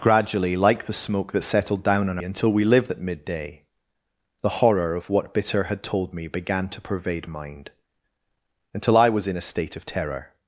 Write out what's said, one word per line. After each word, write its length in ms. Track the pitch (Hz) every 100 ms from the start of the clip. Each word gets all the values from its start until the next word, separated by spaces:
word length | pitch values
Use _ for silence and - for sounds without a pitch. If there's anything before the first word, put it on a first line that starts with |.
Gradually, 560 | 113 110 104 101 90 90
like 280 | 101 117
the 120 | - 104
smoke 340 | - 101 95
that 120 | 98
settled 400 | - 104 - 98
down 260 | 101 101 98
on 80 | 90
until 300 | 90 95 113
we 140 | 104
lived 280 | 104 123 120
at 100 | -
midday, 640 | 92 85 - 82 76 78 _ _ _ _ _ _ _ _
the 180 | 104 -
horror 340 | 120 98 85
of 140 | 87 -
what 240 | 98 -
Bitter 300 | 107 101 101
had 180 | 92 101
told 320 | - 101 90
me 140 | 85 82
began 400 | 90 87 95 95
to 140 | -
pervade 480 | - 95 90 85
mind, 460 | 82 78 73 73 71 _ _ _ _ _ _ _ _ _ _
until 240 | 107 - 110
I 100 | 120
was 220 | 107 98
in 80 | 90
a 140 | -
state 260 | - 82 87
of 80 |
terror. 480 | - 92 76 67 - _